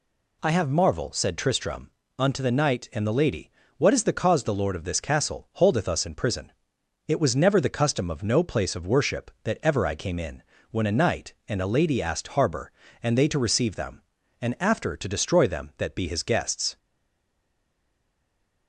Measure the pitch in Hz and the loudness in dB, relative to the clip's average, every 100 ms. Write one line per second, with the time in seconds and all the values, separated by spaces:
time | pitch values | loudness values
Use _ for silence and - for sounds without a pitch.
0 | _ _ _ _ 160 170 147 147 180 85 | _ _ _ _ 0 2 2 4 4 2
1 | 69 - 98 82 135 - 87 65 64 _ | -6 -2 -2 0 -2 -2 -4 -8 -12 _
2 | _ - 135 127 131 123 151 127 - 110 | _ -2 -2 0 0 2 2 0 -4 -4
3 | 107 117 151 78 - _ _ _ 170 254 | -2 2 0 -2 -12 _ _ _ 4 4
4 | - - 180 165 117 101 98 90 80 82 | 0 0 2 2 0 -2 -2 -2 -4 -6
5 | - 147 - 67 - - 190 123 92 85 | -2 -2 -2 -8 -12 2 4 4 -2 -4
6 | - 78 127 87 71 _ _ _ _ _ | -4 -2 -2 -2 -10 _ _ _ _ _
7 | - 156 147 127 180 202 123 - 147 - | -4 0 2 4 4 4 0 0 0 0
8 | 87 78 101 131 175 117 92 90 87 131 | -4 -4 0 2 2 -2 -2 -4 0 2
9 | - 69 - _ - 107 156 143 85 76 | 2 -6 -10 _ -8 -2 0 2 0 -2
10 | 101 87 80 65 _ _ _ 110 104 110 | -4 -4 -6 -10 _ _ _ -2 0 2
11 | 170 87 - _ - 101 95 123 170 120 | 2 0 -8 _ -6 -4 0 2 2 0
12 | 82 82 - - 120 78 - _ - _ | -2 -6 -4 0 0 0 -12 _ -20 _
13 | 120 117 151 147 117 - 117 - 67 - | 0 2 2 2 0 0 -2 -4 -10 -12
14 | _ _ _ _ 120 - 185 220 95 73 | _ _ _ _ -6 -2 0 0 -2 -6
15 | 95 98 - 175 120 78 69 - 90 - | -6 -4 2 4 4 0 -10 -8 -6 -4
16 | 87 85 - 110 - - - - _ _ | -4 -4 -2 -2 -2 -6 -6 -8 _ _
17 | _ _ _ _ _ _ _ _ _ _ | _ _ _ _ _ _ _ _ _ _
18 | _ _ _ _ _ _ | _ _ _ _ _ _